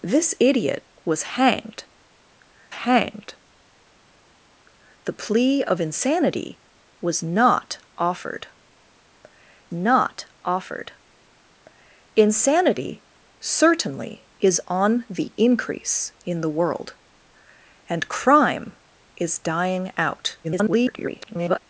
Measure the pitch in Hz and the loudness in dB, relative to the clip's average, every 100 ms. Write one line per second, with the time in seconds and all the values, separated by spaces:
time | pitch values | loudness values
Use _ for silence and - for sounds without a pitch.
0 | 175 269 - - 247 262 147 - _ _ | 2 0 0 2 2 2 -2 -6 _ _
1 | - 156 - - 262 - - - - _ | -4 -4 -4 0 2 0 -8 -18 -20 _
2 | _ _ _ _ _ _ _ - 240 247 | _ _ _ _ _ _ _ -8 2 2
3 | 185 208 - - _ _ _ _ _ _ | 2 -8 -18 -20 _ _ _ _ _ _
4 | _ _ _ _ _ _ _ _ _ _ | _ _ _ _ _ _ _ _ _ _
5 | - - - 214 254 277 - 175 160 - | -8 -8 0 2 2 2 0 -2 -2 -2
6 | 254 330 247 - - - _ _ _ _ | 0 2 2 0 -8 -14 _ _ _ _
7 | 175 165 165 180 240 - - - _ - | -4 -4 -2 4 4 4 -2 -16 _ -4
8 | 175 180 - - - _ _ _ _ _ | -2 -2 -8 -10 -14 _ _ _ _ _
9 | _ _ - _ - _ _ 170 196 254 | _ _ -20 _ -20 _ _ -4 2 2
10 | - - - _ - 180 - - - - | 2 -6 -18 _ -4 -4 -4 -12 -12 -18
11 | _ _ _ _ _ _ - _ _ _ | _ _ _ _ _ _ -20 _ _ _
12 | _ - 214 214 269 320 359 156 139 - | _ 4 4 2 2 2 2 0 -6 -12
13 | _ _ _ _ - - 320 330 - 131 | _ _ _ _ -8 2 4 4 -4 -8
14 | 113 - _ _ 190 170 - 180 208 240 | -12 -14 _ _ 2 2 -2 0 2 2
15 | - 180 - - 233 233 - - - - | -2 -6 -6 2 2 2 -2 -8 -6 -6
16 | - _ - 170 160 151 170 - - - | -8 _ -6 -4 -2 0 0 -2 -8 -16
17 | _ _ _ _ _ - _ _ - 170 | _ _ _ _ _ -20 _ _ -6 -6
18 | - - 247 294 208 - - - _ _ | -4 -2 6 6 6 0 -8 -18 _ _
19 | _ - 170 - - 165 185 185 185 - | _ -6 -6 -4 -4 -2 -2 -2 -4 -4
20 | 160 - - - 165 175 214 226 247 - | -4 -4 -10 -8 -6 -2 2 2 2 -2
21 | - - - 170 170 - | -10 -10 -10 -8 -2 -2